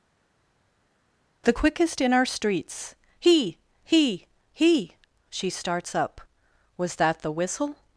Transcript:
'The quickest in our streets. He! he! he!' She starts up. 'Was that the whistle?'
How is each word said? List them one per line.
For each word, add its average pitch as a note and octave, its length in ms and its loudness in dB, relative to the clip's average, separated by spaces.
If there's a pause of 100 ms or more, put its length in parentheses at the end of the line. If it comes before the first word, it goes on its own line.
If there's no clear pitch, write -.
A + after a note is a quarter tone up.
(1400)
'The A#3+ 80 4
quickest D#4 500 0
in B3 120 2
our B3+ 120 2
streets. - 720 -6 (240)
He! D4+ 400 2 (240)
he! C#4 440 0 (260)
he!' D4+ 400 2 (360)
She - 220 -6
starts F3 420 -6
up. D#3 280 -4 (560)
'Was F3+ 180 -4
that D#3+ 260 0
the D#3 120 -6
whistle?' F3+ 500 -6 (140)